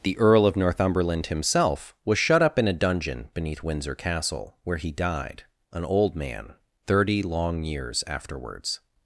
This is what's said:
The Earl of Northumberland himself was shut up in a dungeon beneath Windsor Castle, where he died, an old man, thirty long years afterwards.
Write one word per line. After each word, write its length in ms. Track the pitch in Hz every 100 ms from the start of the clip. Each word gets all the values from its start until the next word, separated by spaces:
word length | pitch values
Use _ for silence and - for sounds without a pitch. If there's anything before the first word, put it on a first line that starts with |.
The 140 | 95 -
Earl 300 | 110 110 101
of 80 |
Northumberland 720 | 95 90 - 95 90 87 82 80
himself 640 | 78 - 175 139 71 - _
was 120 | - 107
shut 240 | - 165
up 160 | 160 135
in 100 | 110
a 60 |
dungeon 560 | 85 95 90 76 62 -
beneath 260 | - 80 78
Windsor 320 | 80 76 69
Castle, 640 | 65 87 85 - 69 50 _
where 140 | 87 85
he 140 | 85
died, 520 | 76 87 78 64 - - _ _
an 120 | 85
old 300 | 85 95 104
man, 400 | 82 69 53 52 - _ _ -
thirty 340 | 98 101 104
long 420 | 90 82 85 85
years 400 | 78 73 62 58 -
afterwards. 720 | 69 - 69 60 50 - - _ _